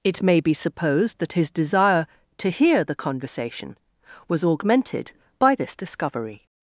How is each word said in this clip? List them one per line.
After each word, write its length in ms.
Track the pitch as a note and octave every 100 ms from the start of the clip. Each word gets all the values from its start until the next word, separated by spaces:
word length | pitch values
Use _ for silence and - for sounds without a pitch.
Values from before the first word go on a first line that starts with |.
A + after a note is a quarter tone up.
It 200 | F#3+ F3
may 180 | F#3+ F3
be 120 | D#3
supposed 640 | D3+ E3 - D#3+ C#3+ A3 -
that 140 | E3
his 180 | F3+ D#3
desire 560 | - D3+ G3 G3+ F3 D#3+ _ _ -
to 100 | F#3+
hear 340 | - E4 C#4
the 120 | C3+
conversation 800 | C#3+ - C3 C3 - A#2+ - C2+ - _ _ _ - -
was 160 | E3 F3
augmented 680 | D#3+ G#3 B3+ - A#2+ - _ _ _
by 180 | C4 C4+
this 200 | C3 -
discovery. 720 | F3+ - D3 B2 A2 G#2 _ _